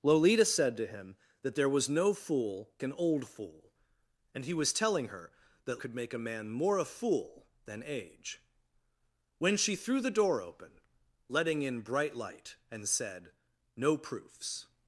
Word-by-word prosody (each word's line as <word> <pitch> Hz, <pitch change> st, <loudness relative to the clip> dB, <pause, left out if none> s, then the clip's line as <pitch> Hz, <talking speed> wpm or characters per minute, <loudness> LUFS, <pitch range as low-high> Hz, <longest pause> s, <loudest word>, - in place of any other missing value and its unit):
Lolita 170 Hz, +10 st, +8 dB
said 125 Hz, -, +3 dB
to 115 Hz, -, -3 dB
him 95 Hz, -3 st, -14 dB, 0.3 s
that 135 Hz, -, -4 dB
there 140 Hz, -2 st, +4 dB
was 140 Hz, -1 st, +3 dB
no 175 Hz, +8 st, +4 dB
fool 125 Hz, -, -3 dB
an 135 Hz, 0 st, -3 dB
old 155 Hz, -3 st, 0 dB
fool, 80 Hz, -8 st, -15 dB, 0.6 s
and 135 Hz, -, -7 dB
he 175 Hz, -, -3 dB
was 150 Hz, -3 st, +3 dB
telling 215 Hz, -, +2 dB
her -, -, -13 dB, 0.4 s
that -, -, -5 dB
could 115 Hz, -, -10 dB
make 120 Hz, -1 st, -6 dB
a -, -, -3 dB
man 115 Hz, -2 st, -6 dB
more 180 Hz, -, +1 dB
a 175 Hz, -, +2 dB
fool 400 Hz, -, -3 dB, 0.2 s
than -, -, -11 dB
age, -, -, -9 dB, 1.0 s
when 185 Hz, +4 st, +4 dB
she 205 Hz, -1 st, +3 dB
threw 245 Hz, +8 st, 0 dB
the 260 Hz, 0 st, 0 dB
door 215 Hz, -4 st, +3 dB
open, -, -, -17 dB, 0.5 s
letting 155 Hz, +1 st, +1 dB
in 125 Hz, -4 st, -3 dB
bright 140 Hz, +7 st, -1 dB
light, 120 Hz, -3 st, -11 dB
and 105 Hz, -3 st, -6 dB
said, 90 Hz, -4 st, -1 dB, 0.5 s
"No 150 Hz, +5 st, +3 dB
proofs." 155 Hz, -, -8 dB
145 Hz, 165 wpm, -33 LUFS, 115-185 Hz, 1.0 s, Lolita